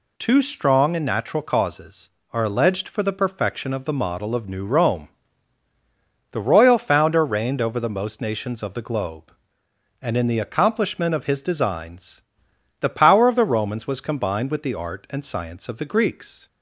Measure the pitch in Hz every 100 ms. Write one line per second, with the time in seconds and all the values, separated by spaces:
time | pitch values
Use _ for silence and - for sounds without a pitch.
0 | _ _ - 269 269 - 143 131 147 175
1 | 143 104 - 156 - 120 92 82 80 -
2 | - _ _ 117 110 104 156 190 - -
3 | 196 196 190 - 202 - 131 135 131 143
4 | 92 87 107 120 104 95 98 143 170 85
5 | 76 _ _ _ _ _ _ _ _ _
6 | _ _ _ 113 104 175 254 240 - 147
7 | 156 160 151 107 120 135 113 117 113 98
8 | 107 - 110 107 127 117 101 117 110 113
9 | 87 80 _ _ _ _ _ _ _ _
10 | 127 120 120 113 101 - 196 226 196 -
11 | 170 160 - 143 - 156 113 82 82 90
12 | - - _ _ _ _ _ _ 139 -
13 | 156 202 240 240 208 113 104 107 - 135
14 | - 147 101 101 135 147 143 92 85 98
15 | - 139 - 95 82 87 - 117 151 -
16 | - - - - - _